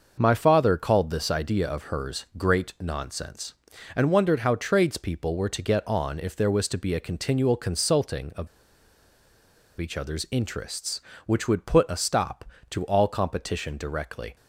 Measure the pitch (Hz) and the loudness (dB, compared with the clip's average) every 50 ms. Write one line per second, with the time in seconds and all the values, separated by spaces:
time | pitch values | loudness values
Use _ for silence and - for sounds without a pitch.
0 | _ _ _ - 113 113 117 - - 156 160 160 135 107 90 82 - - 113 101 | _ _ _ 2 2 2 2 4 4 4 6 6 6 4 2 2 4 4 4 4
1 | 87 78 76 78 - - 82 78 78 78 107 101 87 64 76 76 - - - 69 | 4 2 -2 -4 -2 -2 -2 -2 -2 0 0 0 0 -2 -4 -8 -6 -6 -6 -6
2 | 67 67 - - - _ - 90 95 95 92 92 92 - - _ 90 82 76 71 | -6 -6 -8 -10 -12 _ -10 -2 2 4 4 4 2 -4 -10 _ -6 -6 -4 -6
3 | 67 - - - - - - - - - _ _ _ _ - - - - - 123 | -6 -8 -10 -10 -10 -10 -10 -12 -14 -14 _ _ _ _ -20 -20 -20 -8 0 0
4 | 131 151 175 202 196 175 160 127 113 123 120 113 - - 196 196 185 156 - - | 2 4 4 4 4 4 2 2 2 0 0 0 0 2 4 4 4 2 0 -4
5 | - - 85 - - 80 82 90 95 101 - - 92 - 107 104 - - 110 92 | -4 -4 -4 -2 -2 -2 0 0 -2 -2 -2 -4 0 2 2 2 2 0 0 0
6 | 73 67 71 80 85 92 - - 107 101 101 104 98 - - 92 - 95 85 80 | 0 -2 -4 -6 -6 -8 -2 0 0 2 2 2 0 0 -4 -4 -2 -2 -2 -2
7 | - - 87 - - - 135 131 131 127 120 120 - 98 87 - - - 165 147 | -2 -6 -6 -4 -2 0 0 2 2 2 2 0 0 -4 -2 -2 0 2 2 2
8 | - - - 69 67 69 - - 82 78 _ _ _ _ _ _ _ _ _ _ | 0 -2 -6 -8 -8 -8 -10 -10 -12 -12 _ _ _ _ _ _ _ _ _ _
9 | _ _ _ _ _ _ _ _ _ _ _ _ _ _ _ - 85 82 - - | _ _ _ _ _ _ _ _ _ _ _ _ _ _ _ -8 -8 -6 -6 -8
10 | 71 - 78 80 - _ - 127 113 - - - - - - - - - - - | -6 -6 -6 -6 -6 _ -2 -4 -2 -4 -6 -10 -10 -10 -12 -10 -8 -8 -10 -10
11 | _ - - - _ - 113 110 - - 110 95 _ - - 160 - - 87 - | _ -18 -20 -14 _ 0 0 0 2 2 0 0 _ 4 4 4 4 4 -2 -4
12 | - - - 117 92 - - _ - - - - - _ - 95 90 - 101 98 | -2 0 0 0 0 -2 -6 _ -16 -20 -20 -20 -16 _ -6 -6 -2 2 4 4
13 | 104 101 - - 98 87 - 90 - - - - - 80 73 73 78 73 73 76 | 4 4 2 -2 -2 0 -2 -8 -6 -6 -6 -6 -6 -8 -8 -8 -8 -6 -6 -6
14 | 73 - - - 58 57 - _ _ | -6 -8 -10 -12 -12 -12 -14 _ _